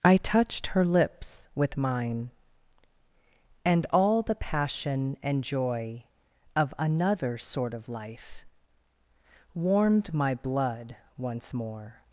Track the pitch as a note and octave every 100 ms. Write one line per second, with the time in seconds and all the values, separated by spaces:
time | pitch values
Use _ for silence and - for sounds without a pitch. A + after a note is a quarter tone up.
0 | F3+ F#3 - A3 A#3 - - F#3+ F3 F3
1 | D#3 - - - - - C#3+ C#3 C3+ B2
2 | A#2+ A#2 A#2+ _ _ _ _ _ _ _
3 | _ _ _ _ _ - F3+ E3+ - F#3
4 | G3+ A3+ A3+ G#3+ - D3+ D3 - D3 C3+
5 | C3+ C#3 C#3 C#3+ B2 C#3 B2+ A#2+ A2+ A#2
6 | - _ _ _ _ D#3 C#3+ - D#3 D#3
7 | F#3 G#3 B2 A#2 - C#3+ A#2+ A2+ A2+ A#2
8 | G#2+ A2+ - - - _ _ _ _ _
9 | _ _ _ - _ E3+ F3 G3+ G#3+ G#3+
10 | G#3 D#3 C#3 B2+ C3 C3+ C3 A#2 A#2 -
11 | _ - B2+ A#2 - B2 A2+ A2 G#2+ A2+
12 | _